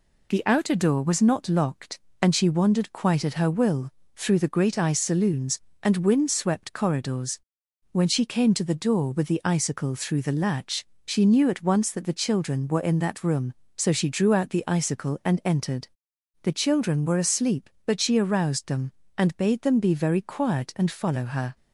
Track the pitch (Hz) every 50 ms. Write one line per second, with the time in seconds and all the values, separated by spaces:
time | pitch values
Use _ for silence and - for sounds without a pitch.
0 | _ _ _ _ _ _ - 196 - - 233 294 - - 285 180 180 160 143 139
1 | 135 165 175 - 220 226 254 - - - 170 170 151 131 - _ - - - -
2 | _ - - _ - 185 170 - 190 175 156 170 190 208 208 226 208 - - -
3 | - 190 170 151 - 151 - 156 170 165 160 202 247 214 156 131 127 135 _ -
4 | - _ _ - - - 202 175 180 165 - 175 185 220 - 214 170 156 151 -
5 | - - 170 175 208 208 160 135 131 131 - - - - - _ - 208 196 180
6 | 175 196 226 269 302 285 - - - 185 160 - _ - _ - 214 185 156 135
7 | 131 135 131 127 127 131 - - _ _ _ _ _ _ _ _ _ _ - 180
8 | 180 170 - - 233 - - 233 247 226 190 - 180 165 165 156 - 226 226 185
9 | 143 131 131 170 156 - 165 160 - 180 175 160 - - 147 - 147 135 131 -
10 | - - 156 147 135 143 139 151 175 208 165 131 - - - - - _ - -
11 | _ - - 214 202 202 220 262 285 262 185 - 170 180 190 208 220 - - 175
12 | 175 175 165 - - - 220 196 165 - 139 135 135 139 156 165 - 175 165 160
13 | 170 170 170 - - 170 156 139 127 127 - - - _ _ - - 175 156 -
14 | - 147 135 - 190 208 220 190 185 185 - 175 - - 175 175 156 - 143 -
15 | - 139 143 - _ 185 180 175 _ 185 165 143 - - 135 127 - _ _ _
16 | _ _ _ _ _ _ _ _ - - 160 - - 285 294 302 254 180 151 147
17 | 147 165 175 180 180 - - - 254 254 196 139 _ _ _ _ _ - 220 -
18 | - - 240 226 202 185 208 196 175 151 135 - - - 139 131 131 131 _ -
19 | - - _ - 190 175 - - 190 208 240 233 - 277 262 233 196 190 165 147
20 | 160 156 165 190 - - - - 285 254 170 131 131 - - - 180 175 - -
21 | - 185 143 127 123 123 135 135 127 127 131 _ _ _